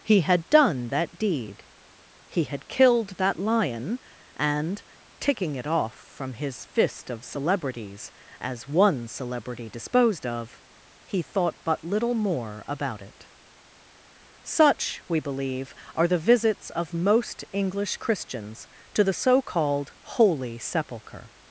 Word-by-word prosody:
He 215 -3 +6
had 175 +1 +2
done 230 - +6
that 170 +8 -2
deed, 135 - -2 0.6
he 165 - 0
had 140 -1 -8
killed 240 -7 +5
that 190 -1 +2
lion, 195 - 0 0.4
and, 150 +6 0 0.4
ticking 195 - 0
it 130 +2 -6
off 155 -8 0
from 130 -2 -10
his 135 +1 -6
fist - - 0
of 120 -1 -7
celebrities 135 - -3 0.3
as 125 0 -7
one 155 - +4
celebrity 120 -1 -7
disposed 205 - +2
of, 120 -1 -6 0.4
he 190 - -1
thought 175 0 -1
but 160 -1 0
little 215 +8 0
more 125 - -2
about 140 -7 -4
it. 100 - -18 1.2
Such, 300 -5 +3
we 165 -2 +1
believe, 135 -2 -5 0.2
are 165 - +3
the 180 +1 +3
visits 225 +4 +3
of 170 +1 -4
most 205 +8 +2
English 200 0 -1
Christians 120 - -4 0.3
to 210 - +5
the 195 -1 +1
so 255 +6 +4
called 145 - -1
Holy 145 - +2
Sepulchre. 120 - -6
160 Hz, 130 wpm, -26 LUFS, 125-200 Hz, 1.2 s, He